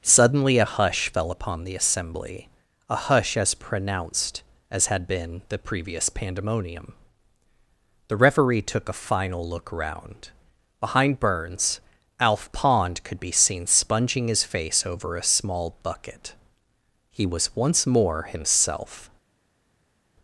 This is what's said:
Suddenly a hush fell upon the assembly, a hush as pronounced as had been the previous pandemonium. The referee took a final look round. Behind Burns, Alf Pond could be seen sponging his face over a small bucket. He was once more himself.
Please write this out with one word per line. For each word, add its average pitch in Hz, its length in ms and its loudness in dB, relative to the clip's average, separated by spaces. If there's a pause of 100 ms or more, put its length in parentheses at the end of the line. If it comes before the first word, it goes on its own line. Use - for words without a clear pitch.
Suddenly 135 560 6
a 107 80 6
hush - 440 0
fell 85 200 -2
upon 87 340 -6
the 92 120 -8
assembly, - 760 -4 (400)
a 117 60 0
hush - 420 2
as 101 160 2
pronounced - 880 -4 (300)
as 95 160 2
had 95 200 -2
been 87 420 -4
the 104 100 -6
previous 87 500 -4
pandemonium. 92 840 -6 (1120)
The 110 80 -4
referee 123 480 4
took - 260 -6
a 104 40 -8
final 92 540 -4
look 85 240 -8
round. 78 600 -10 (480)
Behind 135 400 2
Burns, 87 640 -2 (380)
Alf 110 320 2
Pond 101 520 2
could - 160 -10
be 87 120 -8
seen 87 360 2
sponging 120 600 2
his 110 160 0
face - 440 -2
over 87 280 -6
a 85 80 -6
small 87 600 0
bucket. - 500 -10 (800)
He 101 160 -2
was 85 280 -4
once 135 300 2
more 92 380 4
himself. - 880 -2 (1120)